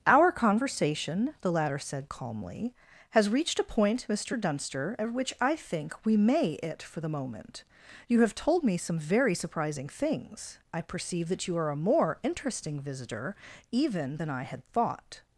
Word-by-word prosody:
"Our 320 Hz, +8 st, +10 dB
conversation," 230 Hz, -, +1 dB
the 185 Hz, -, +1 dB
latter 155 Hz, -4 st, +1 dB
said 140 Hz, -1 st, -7 dB
calmly, 115 Hz, -, -7 dB, 0.4 s
"has 220 Hz, -3 st, +6 dB
reached 310 Hz, -, +2 dB
a -, -, +5 dB
point, 220 Hz, -, +1 dB
Mister 210 Hz, +5 st, -1 dB
Dunster, 155 Hz, -, -2 dB
at 220 Hz, +2 st, -2 dB
which 260 Hz, +1 st, -1 dB
I 255 Hz, +6 st, +4 dB
think 175 Hz, -, -6 dB
we 220 Hz, 0 st, +6 dB
may 255 Hz, +8 st, +5 dB
it 160 Hz, -1 st, -6 dB
for 170 Hz, -, -10 dB
the 160 Hz, -2 st, -3 dB
moment. 130 Hz, -6 st, -9 dB, 0.4 s
You 235 Hz, -1 st, +6 dB
have 230 Hz, -3 st, +5 dB
told 335 Hz, +4 st, +2 dB
me 205 Hz, -8 st, +3 dB
some 170 Hz, 0 st, -3 dB
very 195 Hz, -, +3 dB
surprising 150 Hz, -5 st, -4 dB
things. 275 Hz, -, -4 dB, 0.2 s
I 165 Hz, -, -2 dB
perceive 170 Hz, -1 st, -4 dB
that 190 Hz, +2 st, -2 dB
you 180 Hz, -, -1 dB
are 160 Hz, -2 st, 0 dB
a 145 Hz, +3 st, -3 dB
more 300 Hz, +8 st, +4 dB
interesting 250 Hz, -, -3 dB
visitor 140 Hz, -, -7 dB, 0.4 s
even 180 Hz, -, 0 dB
than 160 Hz, -1 st, -4 dB
I 130 Hz, -1 st, -4 dB
had 130 Hz, -1 st, -11 dB
thought." 235 Hz, -, -2 dB
185 Hz, 170 wpm, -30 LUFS, 150-245 Hz, 0.4 s, Our